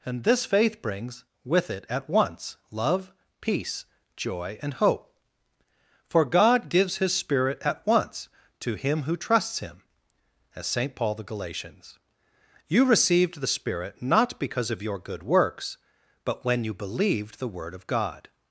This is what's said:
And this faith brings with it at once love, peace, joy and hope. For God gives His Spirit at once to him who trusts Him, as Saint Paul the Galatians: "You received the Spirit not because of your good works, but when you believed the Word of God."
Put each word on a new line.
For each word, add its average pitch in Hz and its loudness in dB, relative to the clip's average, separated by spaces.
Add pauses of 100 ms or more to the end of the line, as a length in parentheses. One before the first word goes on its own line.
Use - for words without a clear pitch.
And 123 -6
this 233 4
faith 214 2
brings 110 -6 (180)
with 170 0
it 98 -6
at 135 -4
once - -2 (140)
love, 151 -2 (280)
peace, - -4 (300)
joy 95 -6
and 143 -6
hope. - 0 (960)
For 160 4
God 196 4
gives 185 2
His 190 0
Spirit 131 0
at - -4
once - 0 (320)
to 117 -4
him 139 -2
who 160 -2
trusts - 0
Him, 85 -10 (760)
as 87 -6
Saint 123 0
Paul 107 0
the 107 -10
Galatians: 92 -10 (680)
"You 233 4
received 180 4
the 131 -2
Spirit 92 -4
not 185 2
because 123 -4
of 98 -4
your 104 -4
good 87 -8
works, 139 0 (480)
but - -4
when 123 2
you 110 -4
believed 107 -4
the 131 -4
Word 85 -8
of 92 -14
God." 104 -4 (220)